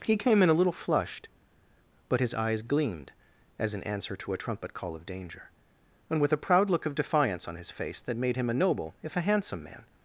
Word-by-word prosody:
He 220 -1 +4
came 210 -1 +5
in 185 - +7
a - - +8
little 180 +2 +4
flushed, - - -2 0.8
but 125 - +2
his 125 -1 +1
eyes 110 -1 0
gleamed, 115 - -1 0.5
as 110 -1 -1
in 100 - -5
answer 105 -2 -4
to - - -7
a - - -1
trumpet - - -6
call 90 -3 -6
of 80 +1 -14
danger, 95 -3 -11 0.6
and 160 - +1
with 145 +1 +3
a 155 - +4
proud 185 +5 +4
look 170 -3 +1
of 150 - -1
defiance 145 - +1
on 85 - -7
his 85 - -7
face, - - -6
that 120 - -4
made 125 0 0
him 125 -2 0
a - - 0
noble, 125 - +1
if 155 - -9
a 180 - +2
handsome 210 +2 0
man. - - -16
130 Hz, 225 wpm, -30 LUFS, 105-170 Hz, 0.8 s, a